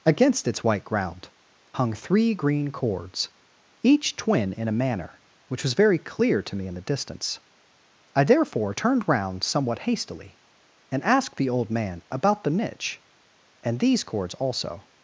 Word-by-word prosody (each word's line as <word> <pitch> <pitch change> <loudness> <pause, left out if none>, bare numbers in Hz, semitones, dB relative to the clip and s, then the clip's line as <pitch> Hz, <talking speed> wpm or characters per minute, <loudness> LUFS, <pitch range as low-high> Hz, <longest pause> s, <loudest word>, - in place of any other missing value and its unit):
Against 250 - +5
its - - -2
white 110 -4 +2
ground 95 -4 -4 0.5
hung 125 -4 0
three 210 - +2
green 145 -5 0
cords, 95 -9 -3 0.5
each 295 +5 +5
twin 115 - +1
in 115 +2 -5
a - - -1
manner 110 -7 -2 0.3
which 130 - -5
was 135 -3 +1
very 205 - +6
clear 230 +9 +1
to - - -9
me 95 -1 -5
in 95 - -8
the 90 - -9
distance. 135 +8 -4 0.8
I 140 - +6
therefore 125 - +3
turned 225 - +1
round 95 -10 0
somewhat 125 -3 0
hastily 235 -2 -4 0.5
and 135 +1 -3
asked 260 +5 +3
the 135 -2 0
old 120 -2 -1
man 105 -7 -3
about 200 +11 +1
the 145 - +1
niche 205 +8 -3 0.6
and 120 0 -2
these 250 -3 +4
cords 95 -5 -5
also. 130 -2 -3
130 Hz, 160 wpm, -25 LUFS, -, 0.8 s, very